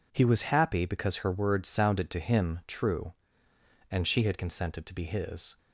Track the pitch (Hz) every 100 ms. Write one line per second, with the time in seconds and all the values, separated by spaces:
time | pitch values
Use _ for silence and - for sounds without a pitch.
0 | _ - 120 117 - 147 160 90 90 98
1 | 101 - 98 92 101 101 - - 104 98
2 | 82 90 - 117 87 85 - - 113 82
3 | 85 - _ _ _ _ _ _ _ 95
4 | 87 123 107 92 90 - 87 85 - 90
5 | 82 104 82 80 - - _